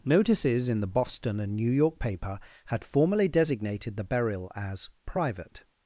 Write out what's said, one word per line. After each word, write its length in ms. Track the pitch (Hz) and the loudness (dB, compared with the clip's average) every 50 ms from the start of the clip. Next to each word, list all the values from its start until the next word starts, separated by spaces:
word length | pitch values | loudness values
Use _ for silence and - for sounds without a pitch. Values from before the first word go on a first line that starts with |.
| _ | _
Notices 640 | 127 151 190 220 - 220 - - 135 117 123 123 | 4 4 4 6 4 4 4 4 2 2 2 2
in 120 | 123 117 107 | 0 0 0
the 60 | 101 | 0
Boston 520 | 95 - 127 123 - - - - 123 101 104 | 0 0 0 0 0 -6 -6 -4 -4 -4 -2
and 160 | 104 101 104 | -4 -4 -2
New 140 | 107 110 120 | -2 0 0
York 300 | 127 139 151 160 160 _ | 2 4 2 2 0 _
paper 400 | - 120 98 - - 98 98 98 - - - - _ | -4 -4 -4 -4 -6 -8 -8 -8 -12 -18 -20 -20 _
had 180 | - 120 110 - | -6 -6 -6 -6
formally 440 | - - 139 151 175 202 214 202 | 0 2 2 4 4 4 2 0
designated 720 | 175 - 165 165 160 139 104 107 104 104 101 - 117 101 | 2 4 2 2 2 0 -2 -2 -4 -4 -4 -6 -6 -6
the 60 | 107 101 | -6 -6
burial 480 | - 127 123 120 110 101 92 92 92 - | -2 -2 0 0 0 -2 -4 -8 -10 -8
as 340 | 101 101 98 98 95 - - _ _ _ | -8 -8 -6 -6 -8 -8 -10 _ _ _
"Private". 580 | - - 185 165 131 101 92 82 - _ - _ _ _ _ _ | -6 -4 -2 -2 -2 -4 -6 -12 -14 _ -20 _ _ _ _ _